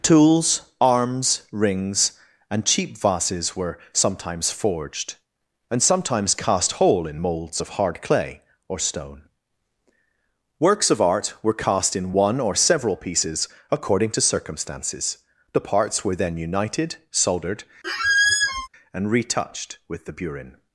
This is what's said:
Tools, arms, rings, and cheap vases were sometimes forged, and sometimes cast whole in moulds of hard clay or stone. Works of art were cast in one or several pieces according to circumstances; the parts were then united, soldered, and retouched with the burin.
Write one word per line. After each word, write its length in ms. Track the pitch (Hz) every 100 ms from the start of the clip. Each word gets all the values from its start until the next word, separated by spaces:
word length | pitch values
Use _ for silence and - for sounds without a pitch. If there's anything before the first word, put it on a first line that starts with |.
Tools, 720 | - 160 151 165 165 - - _
arms, 640 | 127 123 123 127 127 - -
rings, 640 | 107 104 95 95 101 - - _ _ _
and 160 | 107
cheap 320 | - - 185 110
vases 580 | 104 90 - 90 85
were 220 | 92 87 - -
sometimes 560 | - 113 92 90 85 -
forged, 680 | - 110 82 71 - - - _ _ _ _ _
and 120 | 123
sometimes 520 | - 185 175 117 98
cast 400 | - - 95 -
whole 320 | - 185 101
in 160 | 80 76
moulds 420 | 90 82 82 -
of 120 | -
hard 320 | - 95 82
clay 400 | - 147 69 64 _ _ _
or 100 | 92
stone. 460 | - 90 69 69 _ _ _ _ _ _ _ _ _ _ _ _ _ _
Works 300 | 170 208 -
of 120 | 127
art 320 | 90 101 - -
were 120 | 110
cast 420 | - - 95 - 98
in 180 | 92
one 280 | 98 101 127
or 160 | 113 90
several 400 | - 165 113 90
pieces 520 | 95 82 82 78 - - _
according 400 | 147 - 95 110
to 100 | -
circumstances; 1000 | - - - 80 - 67 - 67 - - _ _ _
the 80 | 131
parts 440 | - 101 107 -
were 120 | 104 90
then 220 | 90 82
united, 580 | 82 98 107 - 160 - _
soldered, 500 | - - 90 85 - - - - - 1077 807 807 831 1077 1047 1047 _ _
and 160 | 92 104
retouched 720 | 120 113 - - - - - _
with 180 | 85 -
the 60 |
burin. 440 | 78 87 69 65 64 _